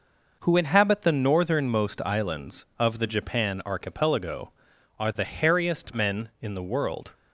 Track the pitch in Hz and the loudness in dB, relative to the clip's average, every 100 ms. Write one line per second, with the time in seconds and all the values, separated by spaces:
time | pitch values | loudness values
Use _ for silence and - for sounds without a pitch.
0 | _ _ _ _ - 170 151 185 202 202 | _ _ _ _ 2 2 4 4 6 4
1 | 175 147 131 160 165 156 131 113 104 - | 4 4 4 4 4 0 2 2 0 -2
2 | 90 107 98 76 69 - - _ 117 113 | -2 0 -2 -4 -8 -14 -18 _ -2 0
3 | 110 110 - 120 107 95 101 95 - - | -2 -2 -2 -2 -2 -4 -4 -6 -6 -2
4 | 156 127 87 71 - _ _ _ _ - | 0 0 -4 -8 -10 _ _ _ _ -4
5 | 110 107 95 - 160 175 175 160 - 117 | -4 -2 -6 0 2 2 0 -4 -6 -2
6 | 104 101 117 _ 107 95 90 127 117 80 | 0 -2 -8 _ -8 -6 -4 -4 -4 -6
7 | 78 _ _ | -12 _ _